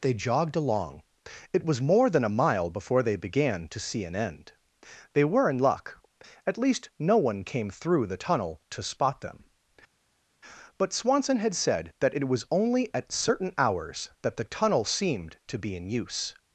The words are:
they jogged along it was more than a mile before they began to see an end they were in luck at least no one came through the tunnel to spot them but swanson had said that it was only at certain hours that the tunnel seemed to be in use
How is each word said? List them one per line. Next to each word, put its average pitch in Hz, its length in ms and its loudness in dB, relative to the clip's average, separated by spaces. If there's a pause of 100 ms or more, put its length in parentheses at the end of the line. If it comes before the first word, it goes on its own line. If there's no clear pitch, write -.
they 131 140 2
jogged 135 400 0
along 107 480 -2 (500)
it 180 100 2
was 156 160 0
more 196 300 4
than 156 140 4
a 107 140 0
mile 110 340 2
before 120 320 0
they 110 140 0
began 95 500 -2
to - 120 -10
see 107 240 -6
an 85 120 -8
end 95 360 -6 (640)
they 147 100 4
were 214 240 2
in 135 120 0
luck - 420 0 (460)
at 185 100 -2
least 247 400 0
no 185 200 4
one 110 260 2
came 107 260 -4
through 151 380 0
the 90 100 -4
tunnel 92 460 -2 (100)
to 107 120 -10
spot - 400 -2
them - 280 -16 (1300)
but 190 160 0
swanson 269 460 2
had 202 160 -2
said 82 440 -2
that 135 140 2
it 139 160 -2
was 127 200 0
only 240 440 2
at - 180 -4
certain - 460 -2
hours 90 640 -2
that - 160 -2
the 117 80 -6
tunnel 175 400 0
seemed 113 500 -4 (120)
to 120 100 -8
be 98 180 -6
in 87 140 -8
use - 440 -6 (220)